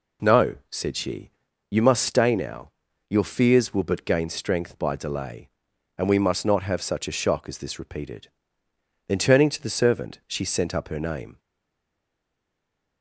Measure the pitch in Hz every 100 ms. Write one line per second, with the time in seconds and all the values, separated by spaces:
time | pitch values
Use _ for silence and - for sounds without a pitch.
0 | _ _ 107 120 78 - _ - 80 -
1 | - 52 52 _ _ _ _ 104 123 123
2 | - 123 120 110 65 57 58 _ _ _
3 | _ 101 95 - 120 127 113 101 85 -
4 | - 85 82 - - 90 85 - 76 69
5 | 76 71 65 57 - _ _ _ _ -
6 | 95 101 95 87 107 101 92 87 - 85
7 | - - 104 76 - - 69 - 67 78
8 | 69 53 - _ _ _ _ _ _ _
9 | - 95 - 135 147 - 110 - 120 117
10 | 57 - _ - 95 - 85 82 - 76
11 | 80 76 57 - _ _ _ _ _ _
12 | _ _ _ _ _ _ _ _ _ _